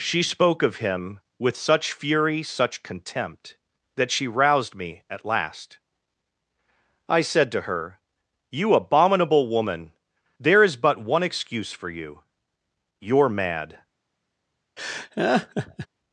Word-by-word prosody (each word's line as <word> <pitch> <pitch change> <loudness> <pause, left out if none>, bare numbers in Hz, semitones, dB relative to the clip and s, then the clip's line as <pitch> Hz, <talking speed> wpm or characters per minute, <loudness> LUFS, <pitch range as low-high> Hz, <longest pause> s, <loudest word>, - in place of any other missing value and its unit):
She 170 +1 +1
spoke 170 -1 +2
of - - +1
him, 95 +2 -5 0.2
with 125 +1 -1
such 155 +1 +1
fury 155 +1 0
such 130 -5 -2
contempt, 90 -1 -10 0.4
that 125 - 0
she 135 +1 0
roused 135 +1 +2
me 90 -5 -12
at - - -11
last. - - -4 1.3
I - - +3
said - - +2
to - - -2
her, - - -7 0.5
'You 190 - +1
abominable 160 -3 +4
woman, 100 -8 -3 0.5
there 205 +8 +7
is 195 -8 +3
but 145 +4 +2
one 130 +10 0
excuse 115 - -4
for 90 - -11
you 80 -3 -12 0.8
you're 135 +6 +3
mad! 90 -7 -5
130 Hz, 115 wpm, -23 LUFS, 100-155 Hz, 1.3 s, there